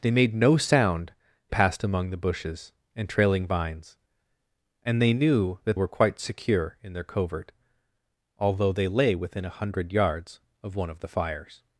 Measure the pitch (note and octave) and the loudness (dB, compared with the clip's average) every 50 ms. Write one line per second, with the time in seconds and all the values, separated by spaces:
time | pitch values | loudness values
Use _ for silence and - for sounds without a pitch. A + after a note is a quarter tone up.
0 | - A#2 A#2 B2 B2+ A#2 A2 A2 A#2 C3 D#3+ D3+ - - D3 C#3 A#2 F#2+ E2+ E2 | 0 2 4 4 2 2 2 4 4 6 6 4 4 4 4 4 4 2 0 -2
1 | E2+ - _ _ _ _ _ _ _ _ - - G2 F#2 - - - G2+ F#2+ F2+ | -6 -10 _ _ _ _ _ _ _ _ 2 2 2 2 2 -2 -4 -2 -2 -2
2 | F2+ F#2 F#2 F2 F2+ F#2 E2+ - - E2+ E2 - - - _ _ _ _ _ A#2 | -2 -4 -6 -4 -2 -4 -4 -2 -6 -8 -10 -10 -14 -20 _ _ _ _ _ -10
3 | G#2+ - - - G#2 G2+ G2 F#2 F#2 F2+ F#2+ F2 E2 D#2+ D#2+ E2 E2 - _ _ | -10 -2 2 2 4 4 4 0 0 -2 -2 -2 -2 -4 -8 -12 -16 -20 _ _
4 | _ _ _ _ _ _ _ _ _ _ _ _ _ _ _ _ _ A#2+ A#2 A#2 | _ _ _ _ _ _ _ _ _ _ _ _ _ _ _ _ _ -2 2 4
5 | A#2+ A#2 A#2 B2+ D3 D#3+ D3 A2+ F#2+ F#2 F#2 - _ A2 G#2 F#2+ G2 F2+ - - | 4 4 4 4 2 2 2 2 2 0 -4 -4 _ -4 0 0 -2 -2 2 2
6 | A2+ G#2 - - - - A2+ - - - A2 F2+ D#2+ E2 - _ - G2 F2 F2 | 2 2 2 -4 -10 -10 -10 -6 0 0 2 2 0 -4 -10 _ -18 -12 -10 -10
7 | E2+ - - G#2 F#2 E2+ D#2+ D#2+ E2 - _ _ _ _ _ _ _ _ _ _ | -12 -6 -2 -2 -2 -2 -4 -10 -10 -14 _ _ _ _ _ _ _ _ _ _
8 | _ _ _ _ _ _ _ _ G2+ G2+ G2 F#2 G#2 G2 F2+ G2+ G2 F#2 F#2+ A#2+ | _ _ _ _ _ _ _ _ -2 -2 0 0 0 0 0 0 -2 0 0 2
9 | C#3 B2 F#2+ G#2+ - - - G2+ F#2 F2+ - - G#2+ G2+ F#2+ F#2+ F2 F2 F#2 G#2+ | 2 2 2 0 -4 -6 -8 -8 -8 -8 -8 -8 -8 -4 -4 -4 -6 -2 0 2
10 | G2+ F2 D#2 E2 E2 - - - _ _ _ _ - G#2 F#2 G2 F2+ E2 D#2 - | 2 2 0 -4 -10 -16 -20 -20 _ _ _ _ -14 -8 -6 -6 -6 -6 -8 -12
11 | - - - F#2+ E2+ E2 D#2 D2 C#2 - - _ _ _ _ | -14 -6 -4 -4 -4 -4 -6 -10 -12 -18 -20 _ _ _ _